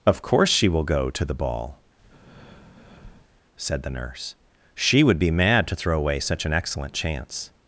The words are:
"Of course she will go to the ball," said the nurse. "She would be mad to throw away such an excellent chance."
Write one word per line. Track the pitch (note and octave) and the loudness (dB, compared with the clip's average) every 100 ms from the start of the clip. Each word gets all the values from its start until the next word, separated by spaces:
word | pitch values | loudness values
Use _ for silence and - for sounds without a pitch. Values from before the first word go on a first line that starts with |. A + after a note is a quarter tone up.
"Of | - - | 2 0
course | - C3+ F#3 | 2 4 4
she | - G2+ | 4 2
will | E2 | 2
go | D2+ D2 C2 | 0 0 0
to | - | -4
the | C#2 | -4
ball," | C2 C2 A#1 B1 - _ _ _ - - - - - - - - - - - _ _ _ - | -4 -4 -4 -8 -14 _ _ _ -20 -20 -20 -20 -20 -20 -20 -20 -20 -20 -20 _ _ _ -12
said | - C#2+ | -6 -4
the | C#2 | -4
nurse. | B1+ B1 - - - _ _ _ - | -6 -8 -10 -16 -16 _ _ _ -4
"She | - B2+ | 2 6
would | D3 D#2+ | 6 4
be | E2+ | 4
mad | E2+ F#2 A#2 - | 4 4 4 0
to | - | -4
throw | F2 D#2+ | -2 0
away | D2 C#2+ | 0 -2
such | - E2 | -4 -4
an | D#2 | -2
excellent | D#2 - - C#2+ | -2 -4 -8 -8
chance." | - E2 C#2 C2 - - _ | -6 -6 -6 -8 -14 -14 _